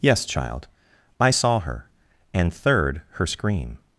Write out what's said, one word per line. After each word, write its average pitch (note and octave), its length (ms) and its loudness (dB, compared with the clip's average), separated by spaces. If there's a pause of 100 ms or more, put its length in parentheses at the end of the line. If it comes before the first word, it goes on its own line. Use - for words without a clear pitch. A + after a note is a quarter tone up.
Yes, C#3 240 4
child, B1+ 420 -6 (520)
I B2+ 100 4
saw A#2+ 320 2
her B1+ 300 -8 (420)
and F2 220 2
third D#2 480 0 (100)
her F2+ 140 -2
scream. D2 540 -6 (180)